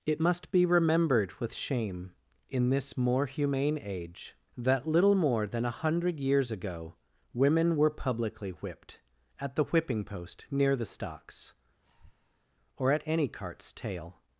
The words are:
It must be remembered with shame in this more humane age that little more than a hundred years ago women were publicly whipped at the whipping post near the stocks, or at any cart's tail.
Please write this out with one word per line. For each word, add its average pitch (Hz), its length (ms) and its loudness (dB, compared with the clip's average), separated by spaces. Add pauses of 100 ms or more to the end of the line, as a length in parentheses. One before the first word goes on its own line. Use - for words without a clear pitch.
It 151 120 0
must 175 320 0
be 180 140 4
remembered 165 680 4
with - 200 -6
shame 95 600 -4 (340)
in 123 220 0
this 135 260 0
more 127 300 2
humane 143 520 0
age 90 560 -8 (220)
that 127 300 2
little 180 300 4
more 123 320 2
than 117 180 -2
a 120 60 0
hundred 165 480 -2
years 135 320 2
ago 87 420 -6 (400)
women 160 420 4
were 151 140 4
publicly 113 600 -4
whipped - 480 -10 (400)
at 135 160 -6
the 151 80 2
whipping 131 400 0
post 87 480 -10
near 139 240 2
the 120 100 -2
stocks, - 680 -10 (1300)
or 131 120 2
at 147 140 0
any 156 240 0
cart's - 440 -10
tail. 90 480 -8 (180)